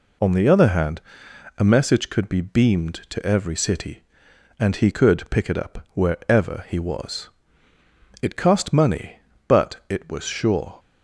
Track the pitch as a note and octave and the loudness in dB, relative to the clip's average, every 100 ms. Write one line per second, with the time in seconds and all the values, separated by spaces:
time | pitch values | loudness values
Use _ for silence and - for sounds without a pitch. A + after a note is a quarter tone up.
0 | _ _ G2 F#2 A2 G3 C#3 E2+ D2+ D#2+ | _ _ 0 2 4 4 4 2 -2 -6
1 | - - - - - - G2+ A#2 C3+ B2+ | -16 -20 -20 -20 -20 0 4 4 4 0
2 | - - G2+ F#2 F#2 A#2 B2 F#2+ E2 E2+ | 0 -6 -2 -4 -2 2 2 2 -2 -10
3 | - - F#2+ G2+ F2+ D#2+ - F2+ - - | -12 -8 -2 -2 -2 -6 -4 -4 -6 -16
4 | _ _ _ _ _ _ G#2 - G#2 - | _ _ _ _ _ _ -2 2 0 4
5 | B2 F2 - A2+ - F#2 - - - - | 4 4 0 -4 -2 -6 -6 -14 -10 -2
6 | F2+ E2 - A2+ E2+ D#2+ - F2+ E2+ D#2 | -2 -2 2 2 0 -10 -6 -6 -4 -8
7 | - - - _ _ _ _ _ _ _ | -10 -14 -14 _ _ _ _ _ _ _
8 | _ - G#2 - F3 G3 - C#3+ D3+ D#2 | _ -8 -8 -2 0 0 0 2 2 0
9 | - - _ _ _ A2+ - - _ G2 | -8 -20 _ _ _ 2 2 -10 _ -8
10 | - D#2 - - A2+ F2+ - - _ _ | -8 -12 -10 -4 -2 -2 -4 -18 _ _